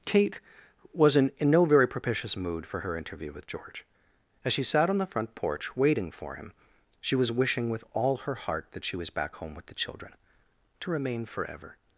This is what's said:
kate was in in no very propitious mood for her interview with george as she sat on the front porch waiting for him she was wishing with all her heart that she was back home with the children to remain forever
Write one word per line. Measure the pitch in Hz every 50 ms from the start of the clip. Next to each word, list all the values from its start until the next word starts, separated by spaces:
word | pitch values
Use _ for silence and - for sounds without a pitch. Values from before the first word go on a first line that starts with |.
| _
kate | - - 202 202 202 - - _ - - - - _ _ _ _ - -
was | 165 156 147 131
in | 143 135 131 -
in | - 151 143
no | 151 170 180
very | 156 147 143 127
propitious | - - 127 - 123 110 - - 104 -
mood | 98 92 87 85 82 78
for | - - 90
her | 82 95 85
interview | 82 80 - 82 78 82 73
with | 71 73 -
george | - - 78 - - - - - _ _ _ _ _ _ _ _ _ _ _ _
as | 131 -
she | - 131
sat | - - 151 160 180
on | 196
the | 196 190
front | - - 113 110 113 _
porch | - - 80 76 76 - - -
waiting | 123 135 151 151 120 92 80
for | - - - 71 69
him | 76 - - _ _ _ _ _ _ _ _ _ _
she | - - 135
was | 127 127 113
wishing | 117 120 131 127 - 127 117 117
with | 113 113 - _ -
all | 110 120 135 135
her | 127 - - 131
heart | - - - 82 80 - _
that | - 92 -
she | - -
was | 87 85 78
back | _ - 76 73 -
home | - 85 80 76
with | 73 -
the | - -
children | - - - 127 120 - - - _ _ _ _ _ _ _ _ _ _ _ _ _
to | - 185
remain | 170 147 135 131 120 117 113
forever | - - 101 85 - 80 76 76 73 - _ _ _ _